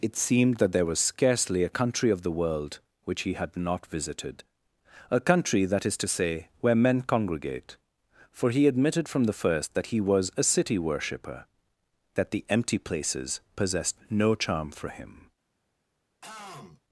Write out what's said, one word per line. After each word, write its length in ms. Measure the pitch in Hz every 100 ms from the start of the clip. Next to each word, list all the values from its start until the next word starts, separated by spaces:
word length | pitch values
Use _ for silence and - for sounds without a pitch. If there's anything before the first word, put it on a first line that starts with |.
It 160 | 110 -
seemed 400 | - 123 123 117
that 140 | 101
there 140 | 92
was 140 | 85 80
scarcely 640 | - - 131 123 - 90
a 60 | 87
country 400 | - 120 - 120
of 140 | 95
the 80 | 90
world 480 | 82 82 78 73 - _ _
which 180 | - 92
he 120 | 95
had 220 | 90 85
not 300 | 90 87 90
visited, 580 | - 82 76 73 71 65 - _ _ _ _ - -
a 80 | 127
country, 460 | - 180 - 104
that 200 | 95 98
is 120 | 104 -
to 100 | 101
say, 400 | - 87 82 - _
where 140 | 120
men 260 | 113 123 127
congregate, 760 | 123 117 101 78 71 64 - - _ _ _ _ -
for 180 | - 123
he 160 | 123
admitted 440 | 143 127 143 165 156
from 160 | 143
the 80 | 113
first 400 | 98 92 80 -
that 140 | - -
he 120 | 113
was 320 | 98 98 95 -
a 60 |
city 360 | 139 - 170 104
worshipper, 680 | 80 71 - 65 76 64 - _ _ _ _ _ _
that 160 | - 92
the 140 | 104 -
empty 280 | 107 120 107
places 640 | - 82 73 65 65 - _
possessed 420 | - 98 90 78 - _
no 240 | 107 107
charm 380 | 110 - 82 76
for 180 | - -
him. 420 | - 53 50 - _ _ _ _ _ _ _ _ _ - 220 202 156 - - _